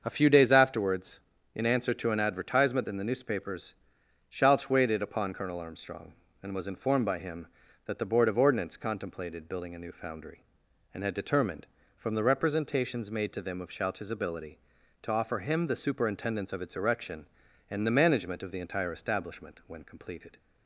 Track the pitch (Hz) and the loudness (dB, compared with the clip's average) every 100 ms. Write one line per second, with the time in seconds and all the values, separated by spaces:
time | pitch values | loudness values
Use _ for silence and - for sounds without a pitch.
0 | - - 147 143 120 131 131 117 98 95 | -6 4 8 8 10 8 8 4 2 0
1 | - - _ _ _ - 117 123 120 117 | -4 -18 _ _ _ -2 0 2 0 -2
2 | 117 107 107 90 - 127 139 127 107 101 | 0 0 0 -2 0 2 4 2 -2 -4
3 | 104 127 - 101 98 92 - _ _ _ | -4 -6 -4 -6 -4 -8 -10 _ _ _
4 | _ _ _ - 139 139 - 135 123 107 | _ _ _ 4 6 6 4 2 4 2
5 | 101 113 98 95 95 87 82 82 - 82 | -2 -2 -4 -4 -6 -6 -8 -12 -12 -12
6 | 82 - _ _ 98 98 92 92 135 139 | -14 -20 _ _ -6 -6 -6 -4 0 2
7 | 104 87 90 85 82 _ _ _ - 101 | 2 -2 -6 -10 -12 _ _ _ -10 -6
8 | 101 117 113 104 143 120 82 - 117 104 | 2 4 4 6 4 2 -4 -6 -6 -4
9 | 95 - 90 82 80 92 87 85 85 - | -8 -8 -8 -8 -8 -8 -6 -10 -12 -10
10 | 85 80 76 - _ _ _ _ _ 95 | -10 -10 -12 -18 _ _ _ _ _ -4
11 | 98 95 - 147 107 76 - _ _ _ | -2 -4 0 2 2 -4 -14 _ _ _
12 | 113 107 110 135 160 151 143 135 123 123 | -4 0 2 2 2 0 0 -2 -2 -4
13 | 104 110 107 - 92 90 87 - 95 - | -4 -4 -4 -4 -6 -6 -8 -4 -4 -4
14 | 101 107 95 85 78 - _ _ _ _ | -8 -4 -4 -4 -10 -16 _ _ _ _
15 | - 110 113 110 107 160 165 120 - 131 | -2 -2 0 -4 -2 -2 0 -2 -2 0
16 | 113 104 117 107 95 92 87 - 104 117 | 0 0 -4 -4 -4 -6 -6 -2 0 -2
17 | - 80 78 _ _ _ _ 101 110 123 | -4 -10 -12 _ _ _ _ -2 2 4
18 | 165 127 90 87 95 92 87 98 90 80 | 4 4 -2 -8 -6 -8 -6 -4 -4 -4
19 | - 104 85 - 78 - - 82 - - | -4 -4 -4 -14 -18 -20 -16 -16 -16 -16
20 | - 85 - - _ _ | -12 -12 -14 -20 _ _